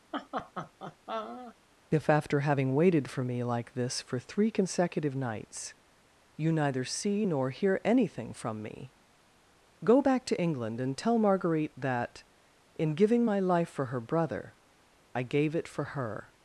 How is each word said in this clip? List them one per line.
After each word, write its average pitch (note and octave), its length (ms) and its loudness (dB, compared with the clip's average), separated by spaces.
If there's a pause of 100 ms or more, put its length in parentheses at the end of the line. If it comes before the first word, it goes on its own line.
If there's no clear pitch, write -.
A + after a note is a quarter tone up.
(1900)
If D#3 200 0
after D3 320 2
having C3+ 340 2
waited D#3 340 4
for C3 140 -6
me B2 200 -2
like A#2+ 300 -4
this B2 280 -4
for - 180 -4
three G#3 320 0
consecutive E3+ 640 0
nights - 580 -8 (680)
you D#3+ 120 2
neither C#3+ 320 2
see G3+ 420 -2
nor C3+ 260 0
hear F#3+ 360 0
anything G3+ 480 2
from A2 280 -6
me, - 300 -12 (920)
go A#3 180 6
back B3+ 240 2
to - 160 -2
England B2 400 -2
and C3 180 -2
tell A#3 200 2
Marguerite F#3 580 2
that B2+ 480 -4 (500)
in D#3 220 0
giving A3 280 4
my G3+ 160 2
life F3+ 300 2
for C#3 160 -4
her B2+ 140 -4
brother A#2 560 -2 (600)
I B2+ 80 0
gave D3 320 0
it E3 120 -2
for - 280 -8
her!" A#2 380 -6 (120)